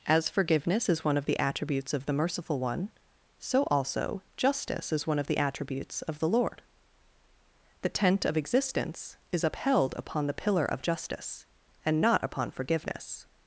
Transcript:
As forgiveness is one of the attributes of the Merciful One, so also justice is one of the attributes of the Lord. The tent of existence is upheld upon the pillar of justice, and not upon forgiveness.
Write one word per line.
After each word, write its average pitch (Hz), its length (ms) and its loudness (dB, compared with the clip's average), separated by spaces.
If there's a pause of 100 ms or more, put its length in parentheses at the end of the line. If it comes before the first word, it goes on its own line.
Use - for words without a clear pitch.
As 160 220 4
forgiveness 170 600 2
is 165 140 2
one 147 140 4
of 143 80 0
the - 140 0
attributes 139 540 -2
of 135 120 -2
the 143 80 0
Merciful 156 460 0
One, 127 320 -2 (480)
so - 320 2
also - 500 0 (160)
justice - 560 0
is 151 140 -2
one 156 100 2
of 143 100 0
the 151 100 0
attributes 139 680 -4
of 147 160 -4
the 160 100 2
Lord. 220 320 0 (1200)
The 180 80 0
tent 190 360 2
of 156 120 2
existence - 800 -2 (140)
is 165 120 0
upheld 170 540 2
upon 147 300 -4
the 143 60 -2
pillar 185 320 2
of - 180 -2
justice, - 640 -6 (400)
and 156 180 2
not 220 220 4
upon 131 260 -4
forgiveness. - 760 -6 (180)